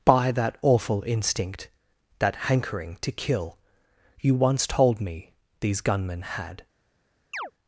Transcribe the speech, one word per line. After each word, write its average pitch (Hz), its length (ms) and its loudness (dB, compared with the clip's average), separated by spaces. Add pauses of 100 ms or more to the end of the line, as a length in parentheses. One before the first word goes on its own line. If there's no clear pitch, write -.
"By 127 280 6
that 120 320 -2
awful 117 400 2
instinct, 104 640 -4 (480)
that - 320 -2
hankering 98 520 -2
to 139 100 -4
kill, 95 480 -4 (600)
you 135 140 2
once 131 320 2
told 123 340 4
me 85 360 -8 (240)
these 101 200 0
gunmen 92 420 -2
had." 92 400 -10 (1040)